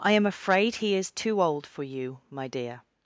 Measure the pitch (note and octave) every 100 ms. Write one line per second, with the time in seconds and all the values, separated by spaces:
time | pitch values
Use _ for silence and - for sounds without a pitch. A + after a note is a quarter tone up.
0 | G3+ G#3 G#3 - - F#3+ A3 - G#3+ F#3+
1 | F#3+ - A3 G#3 E3+ D3 - - C#3 C3+
2 | B2+ C3 _ C#3 C3 C3 A#2+ B2 _ _